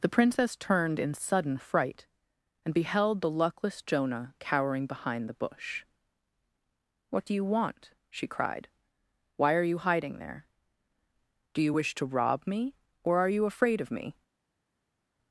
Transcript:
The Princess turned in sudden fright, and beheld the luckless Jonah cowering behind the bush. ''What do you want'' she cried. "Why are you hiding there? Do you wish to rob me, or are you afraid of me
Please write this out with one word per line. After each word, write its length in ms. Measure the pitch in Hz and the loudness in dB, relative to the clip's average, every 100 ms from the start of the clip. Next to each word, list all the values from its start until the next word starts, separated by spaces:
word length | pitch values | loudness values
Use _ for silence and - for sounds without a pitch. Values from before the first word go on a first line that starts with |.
The 80 | - | 2
Princess 460 | - 240 240 240 | 4 4 4 -2
turned 420 | - - 185 165 156 | -4 0 2 2 0
in 160 | 147 | -2
sudden 460 | 147 - 190 147 135 | -4 0 0 0 -4
fright, 480 | - 175 131 - _ _ _ _ _ _ | 0 0 0 -6 _ _ _ _ _ _
and 80 | - | -2
beheld 480 | 160 165 202 214 208 | 0 2 2 2 0
the 80 | 165 | -2
luckless 540 | 156 165 - 208 - | 2 0 0 -6 -6
Jonah 500 | - 147 135 120 123 - | -2 0 0 -4 -8 -12
cowering 480 | - 147 139 135 135 | 0 0 2 -2 -4
behind 420 | 135 131 117 113 | -6 -4 -4 -6
the 60 | |
bush. 480 | 117 - - - - - _ _ _ _ _ _ _ _ _ _ _ _ | -6 -8 -8 -12 -12 -12 _ _ _ _ _ _ _ _ _ _ _ _
''What 160 | 196 | -6
do 80 | - | -4
you 80 | 202 | -4
want'' 480 | 196 220 214 - - _ _ | 0 0 -2 -6 -20 _ _
she 140 | - | -10
cried. 440 | - - 120 - - _ _ _ _ _ _ | -8 -2 -2 -4 -12 _ _ _ _ _ _
"Why 200 | - 143 | 0 2
are 120 | 165 170 | 4 2
you 120 | 170 | 0
hiding 400 | 175 170 143 - | 0 0 -2 -10
there? 280 | 78 101 _ _ _ _ _ _ _ _ _ _ _ | -12 -14 _ _ _ _ _ _ _ _ _ _ _
Do 80 | - | 0
you 120 | 151 | 2
wish 240 | 151 151 | 2 -2
to 100 | - | -4
rob 400 | 135 131 120 139 | -2 2 2 0
me, 300 | - 202 254 - _ _ | -2 -4 -4 -8 _ _
or 140 | 175 175 | 0 2
are 120 | 185 | 2
you 180 | 208 208 | 2 -2
afraid 340 | - 240 220 | 2 2 2
of 80 | - | -4
me 280 | 113 - - _ _ _ _ _ _ _ _ _ _ _ | -6 -8 -14 _ _ _ _ _ _ _ _ _ _ _